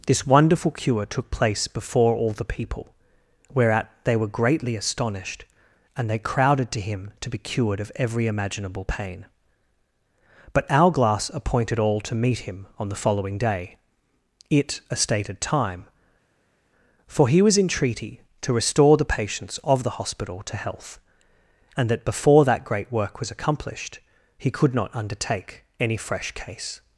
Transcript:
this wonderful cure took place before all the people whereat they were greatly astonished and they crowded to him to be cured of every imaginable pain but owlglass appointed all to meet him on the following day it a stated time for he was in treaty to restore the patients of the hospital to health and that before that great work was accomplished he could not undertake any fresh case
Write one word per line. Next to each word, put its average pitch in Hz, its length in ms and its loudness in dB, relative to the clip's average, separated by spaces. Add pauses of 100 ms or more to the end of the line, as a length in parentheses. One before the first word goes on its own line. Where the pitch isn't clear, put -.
this - 180 0
wonderful 156 460 6
cure 107 340 -2
took - 240 -8
place - 380 0
before 117 480 2
all 113 160 0
the - 140 -8
people - 480 -8 (600)
whereat 113 380 2 (140)
they 120 100 2
were 110 140 0
greatly 120 480 0
astonished - 680 -6 (520)
and 117 120 -2
they 110 100 0
crowded 135 520 2
to 110 100 -6
him 101 300 -8 (100)
to - 80 -10
be 110 100 -6
cured 104 420 -2
of 101 160 -8
every 117 320 -2
imaginable 98 560 -6
pain 95 420 -8 (1300)
but - 160 -2
owlglass 139 640 4
appointed 117 480 -2
all 107 220 2
to - 120 -8
meet 117 280 0
him 95 260 -12 (100)
on 104 120 -6
the 101 120 -6
following 101 380 -2
day 101 380 -4 (720)
it - 300 0 (100)
a 120 60 -4
stated 104 420 -2
time 101 460 -2 (1200)
for 143 200 4
he 170 160 6
was 202 160 6
in 190 80 2
treaty 113 540 -4 (200)
to - 120 -2
restore 143 440 6
the 147 80 0
patients - 580 -6
of 135 200 2
the 117 180 -4
hospital 98 440 -8
to - 120 -8
health - 420 -10 (800)
and 117 140 0
that 117 140 -2
before 147 380 6
that 127 220 2
great 104 260 -6
work 107 280 -2
was 107 100 -8
accomplished - 680 -6 (400)
he 131 100 -2
could 127 240 2
not 117 220 -2
undertake 107 680 -6 (160)
any 113 180 -2
fresh - 340 -6
case - 500 -12 (180)